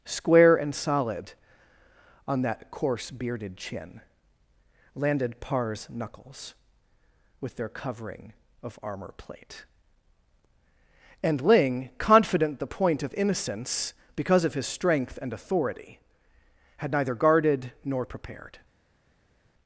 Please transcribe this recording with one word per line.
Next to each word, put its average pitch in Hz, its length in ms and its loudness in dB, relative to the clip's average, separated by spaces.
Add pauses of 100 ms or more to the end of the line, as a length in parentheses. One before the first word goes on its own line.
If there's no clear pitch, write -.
Square 165 500 8
and 143 180 -2
solid 117 600 -2 (920)
on 135 140 0
that 117 300 -4
coarse 131 400 -2
bearded 113 460 -6
chin 90 440 -12 (960)
landed 135 440 -2
Parr's 117 500 -4
knuckles, 120 640 -12 (840)
with 131 160 -8
their 110 140 -6
covering 110 640 -10 (280)
of - 220 -10
armor 98 320 -10
plate. - 480 -18 (1600)
And 156 160 2
Ling, 131 580 4
confident 160 600 4
the 139 80 -6
point 170 380 0
of 135 100 -8
innocence 131 800 -4 (220)
because 175 280 2
of 151 120 0
his 135 100 -2
strength 151 560 -2
and 131 100 -6
authority, 120 680 -4 (800)
had 143 140 -6
neither 135 220 0
guarded 151 580 4 (120)
nor 131 200 -2
prepared. - 560 -14 (1080)